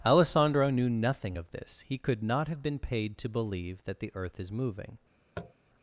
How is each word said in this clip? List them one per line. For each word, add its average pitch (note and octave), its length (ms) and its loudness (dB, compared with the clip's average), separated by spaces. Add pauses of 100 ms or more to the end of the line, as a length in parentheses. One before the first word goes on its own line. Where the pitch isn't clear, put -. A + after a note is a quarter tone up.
Alessandro D3 680 6
knew B2 180 2
nothing A2+ 480 0
of E2+ 160 -8
this; - 360 -8
he C3+ 100 -4
could A2+ 260 -2
not C3 240 0
have D3+ 140 -6
been C#3+ 180 -4
paid G#2+ 380 -4
to - 100 -8
believe G2 560 -4
that G2 160 -8
the A2 160 -6
earth F#2 240 -6
is F#2 120 -8
moving. G#2+ 480 -6 (840)